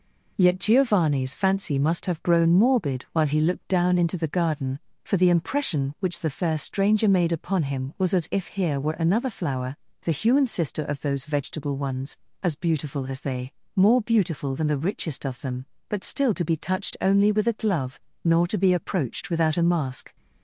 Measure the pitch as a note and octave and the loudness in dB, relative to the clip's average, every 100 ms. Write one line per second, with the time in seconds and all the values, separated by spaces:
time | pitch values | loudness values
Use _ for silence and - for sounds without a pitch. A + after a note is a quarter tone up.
0 | _ _ _ - F3+ F3+ - A#3+ C4+ G3+ | _ _ _ 2 2 2 2 2 4 2
1 | D#3 C#3 C3 - F#3+ G3 - C#3 D3 E3+ | 2 0 -2 0 0 0 0 0 2 0
2 | - E3 - E3+ E3 F3 A#3+ B3+ C#3+ B2+ | -2 -2 2 4 4 4 4 2 0 -4
3 | - D#3+ D3+ D3+ D#3 F3 _ F3+ F3+ F3+ | -4 -2 0 2 0 -2 _ 0 2 2
4 | E3 E3+ D#3 F3+ E3 D3+ C3 C3+ - - | 0 -2 -2 0 -2 -2 -4 -6 -10 -20
5 | - F3+ F3+ F3 - C#4+ C#4+ D3 C3+ - | -4 2 4 2 0 -4 -2 -2 -2 -4
6 | F#3 - D#3 - E3+ D#3 - - G3 G#3+ | -4 -2 -4 -2 -2 0 -2 0 0 2
7 | G#3+ F#3+ E3+ E3 - F#3+ C#3 C3+ C3 - | 2 2 2 -2 -2 -2 0 -2 -4 -2
8 | F#3 F#3 - G3 - G3 F3 C#3 D3 - | 0 0 0 -4 -4 -4 -2 0 -2 0
9 | E3 G#3 B3 - D#3 C3 B2+ C#3+ - _ | 0 0 -2 -4 -4 -2 -4 -8 -16 _
10 | - D3+ A3+ C4+ C4 - D#3+ - D3+ C#3+ | -4 0 2 2 2 0 -2 -4 -4 -4
11 | D3 C#3 - D3 - - C#3+ C#3 C#3 C3 | -2 -4 -2 -4 -4 -6 -4 -4 -4 -4
12 | C#3 - - - F3 D3 E3+ D#3 C#3 C#3 | -6 -10 -18 -6 -6 -2 -2 -2 -2 -6
13 | C3 C3 C#3 B2+ B2+ _ - - G3+ B3 | -4 -6 -4 -6 -8 _ -6 2 2 2
14 | - A3+ - D#3 C#3 C3+ D3+ C#3+ E3 - | 2 0 0 -2 -4 -2 0 0 -2 -4
15 | - - C3+ B2 C3 B2+ - - _ G3+ | -6 -4 -6 -6 -6 -6 -10 -20 _ -6
16 | - - C#4 F#3 E3 D#3+ - F#3 - - | -4 0 0 0 -2 -2 -2 -4 -4 -2
17 | F#3+ G3 G#3 G#3 G#3+ A3+ G#3+ E3 C3 - | 0 2 2 2 -2 -2 -2 0 -2 -8
18 | - _ E3 E3 F3 G3 F#3+ F3+ - F#3 | -20 _ 2 2 2 2 2 2 -2 -2
19 | B2+ - - E3 D#3+ D#3 E3+ F3 C3 C3 | -2 -6 -6 0 0 2 2 2 -2 -6
20 | - _ _ _ | -14 _ _ _